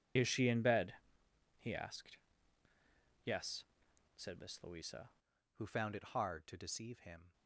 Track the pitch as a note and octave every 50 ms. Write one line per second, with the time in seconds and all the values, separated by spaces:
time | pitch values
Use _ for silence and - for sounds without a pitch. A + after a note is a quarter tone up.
0 | _ _ _ C3 B2 - - - B2+ A#2+ A#2 A#2 A2 B2 A#2 G#2+ F2+ F#2 - -
1 | _ _ _ _ _ _ _ _ _ _ _ _ - A#2+ F#2+ - - - - -
2 | - - - - _ _ _ _ _ _ _ _ _ _ _ _ _ _ _ _
3 | _ _ _ _ _ B2 G#2+ F2 - - - - - _ _ _ _ _ _ _
4 | _ _ _ - - G2+ F2+ - - - - - - F2 F2 E2 D#2+ - - -
5 | - B2 _ _ _ _ _ _ _ _ _ - A2+ - - A#2+ A2 G#2+ G#2 G2+
6 | - - - B2+ G#2+ F#2+ E2+ D#2 - - - F2+ F#2+ E2+ - - A2 A#2 A#2+ -
7 | - F2+ E2+ E2 F2 F2 _ _ _